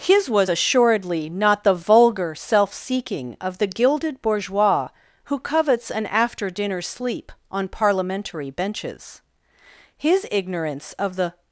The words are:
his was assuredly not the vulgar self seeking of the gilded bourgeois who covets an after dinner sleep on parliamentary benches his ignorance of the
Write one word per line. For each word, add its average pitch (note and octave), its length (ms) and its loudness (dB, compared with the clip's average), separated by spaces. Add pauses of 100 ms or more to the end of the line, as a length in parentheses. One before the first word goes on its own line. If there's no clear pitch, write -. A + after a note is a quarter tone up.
his G4 300 2
was G3+ 180 4
assuredly F#3 800 0
not G#3 360 0
the F#3+ 100 6
vulgar F#3+ 600 4
self G3+ 360 2
seeking F3+ 680 -6
of F#3 180 -8
the G#3 80 2
gilded C4+ 560 0
bourgeois G3 680 0 (340)
who C#4 160 -4
covets C#4+ 500 0
an G#3+ 160 -4
after A3 440 -2
dinner G3 320 -4
sleep A#3+ 500 -8 (180)
on F#3+ 160 -4
parliamentary F#3+ 840 -2
benches F3 760 -8 (760)
his F#4 340 2
ignorance F3 680 -4
of F#3+ 160 -4
the F3 180 -2 (180)